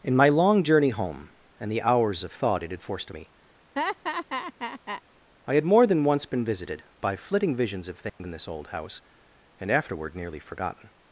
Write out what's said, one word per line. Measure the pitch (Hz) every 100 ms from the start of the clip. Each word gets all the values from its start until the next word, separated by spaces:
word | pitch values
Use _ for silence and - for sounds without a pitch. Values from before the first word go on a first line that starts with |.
In | -
my | 127 143
long | 147 185 208
journey | 156 156 143
home | 110 90 71 76 - _ _
and | 104
the | 110
hours | 110 123 110 90
of | 90
thought | - 127 92
it | 85
had | 90
forced | - 95 -
me, | 78 80 _ _ _ _ 277 320 - - 339 - 262 330 _ 233 - - 208 _ _ _ _ -
I |
had | 143
more | 156 214 240
than | 165
once | 147 147 -
been | 127
visited | 113 98 85 76 - _
by | 101 95
flitting | - 202 196 123
visions | 117 95 87
of | 85
things | 110 -
in | 90
this | 82 -
old | 78 73
house | 85 85 - _ _ _ _ _ _
and | 95
afterward | 135 - 82 78
nearly | 85 87 76
forgotten. | - - 92 - - _ _